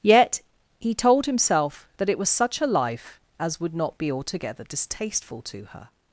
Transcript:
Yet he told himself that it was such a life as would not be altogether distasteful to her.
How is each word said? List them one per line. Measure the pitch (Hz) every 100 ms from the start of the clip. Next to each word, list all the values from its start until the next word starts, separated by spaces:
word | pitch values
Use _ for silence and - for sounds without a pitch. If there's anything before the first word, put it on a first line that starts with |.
Yet | 208 226 - - _ _ _ _
he | 226
told | 220 247 269
himself | 285 254 - 160 147 - - -
that | 196
it | 196
was | 196
such | - 247 -
a | 294
life | 175 123 120 - - _ -
as | 160 156
would | 170
not | 165 156 _
be | 156
altogether | 135 143 180 113 117
distasteful | - 143 - - 220 - - 117
to | - 101 101
her. | - - _ _